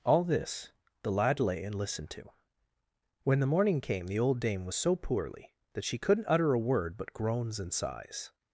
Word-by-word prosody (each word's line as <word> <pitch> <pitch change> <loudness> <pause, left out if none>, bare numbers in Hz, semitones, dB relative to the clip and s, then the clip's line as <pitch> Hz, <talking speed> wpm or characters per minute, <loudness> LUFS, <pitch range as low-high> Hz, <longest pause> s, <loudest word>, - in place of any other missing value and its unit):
All 170 - +6
this 165 -4 -2 0.3
the - - -1
lad - - +3
lay 90 +1 0
and 100 +1 -6
listened 100 -6 -4
to. - - -12 0.9
When 135 0 +4
the 135 0 +2
morning 185 -3 +4
came 95 -7 -3
the 100 +3 -2
old 125 +1 +3
dame 100 -6 -2
was 95 - -4
so 175 +2 +3
poorly 175 - -5 0.2
that - - -5
she - - -2
couldn't 210 +2 +3
utter 160 -4 +5
a 120 - +3
word 115 -9 0
but - - -9
groans 115 -1 -2
and 90 -2 -4
sighs. - - -5
120 Hz, 195 wpm, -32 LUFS, 100-160 Hz, 0.9 s, All